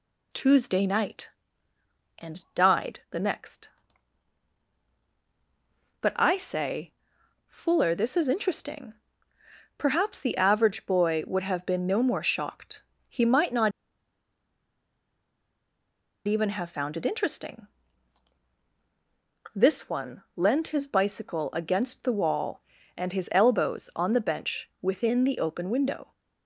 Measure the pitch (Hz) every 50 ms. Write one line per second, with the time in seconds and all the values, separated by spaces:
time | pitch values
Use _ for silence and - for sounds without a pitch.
0 | _ _ _ _ _ _ _ - - 262 285 269 220 - - 185 202 185 190 220
1 | 214 - - - - - _ _ _ _ _ _ _ _ _ _ _ _ _ _
2 | _ _ _ - - 165 160 180 - _ _ - 180 190 175 - - - - -
3 | _ _ - - 190 208 - - - - - - - - _ _ _ _ _ _
4 | _ _ _ _ _ _ _ _ _ _ _ _ _ _ _ _ _ _ _ _
5 | _ _ _ _ _ _ _ _ _ _ _ _ _ _ _ _ _ _ _ _
6 | - 208 - - 180 254 370 381 - - - 156 147 131 143 151 175 - _ _
7 | _ _ _ _ _ _ _ _ _ _ _ - - 330 349 339 196 170 170 196
8 | 202 254 - 349 311 269 294 415 - - - - - - - - - 214 - _
9 | _ _ _ _ _ _ _ _ _ - - - - _ _ - - 277 247 320
10 | 403 427 - - - 254 - - 185 196 214 214 226 214 185 - _ - 190 180
11 | 175 165 160 160 - - 190 190 190 190 190 175 - - 180 180 180 180 190 220
12 | 254 254 208 - 170 - - - 151 - - _ - _ - - _ _ _ _
13 | _ _ - - 233 233 240 285 359 - 233 240 220 208 - _ _ _ _ _
14 | _ _ _ _ _ _ _ _ _ _ _ _ _ _ _ _ _ _ _ _
15 | _ _ _ _ _ _ _ _ _ _ _ _ _ _ _ _ _ _ _ _
16 | _ _ _ _ _ 208 208 208 214 202 202 185 175 170 - 160 143 147 151 165
17 | 185 269 440 - 415 - - - - - - - - _ _ _ _ _ _ _
18 | _ _ _ _ _ _ _ _ _ _ _ _ _ _ _ _ _ _ _ _
19 | _ _ _ _ _ _ _ _ _ - _ 196 208 302 311 - - - 175 139
20 | 135 131 120 185 _ _ _ - 175 202 262 311 311 - - 294 277 - - 190
21 | 196 202 - - 214 - - 160 156 - - 170 170 - 180 196 247 - - _
22 | - 269 226 202 180 156 151 151 147 - - - _ _ _ _ _ _ _ -
23 | 180 185 185 190 175 - - 185 214 247 226 185 156 135 95 - - - _ -
24 | 175 190 226 247 220 170 151 151 - - - - - _ _ _ - 185 190 -
25 | - 226 240 247 254 269 262 - - 160 - - 175 185 226 277 285 240 - -
26 | - _ _ _ _ _ _ _ _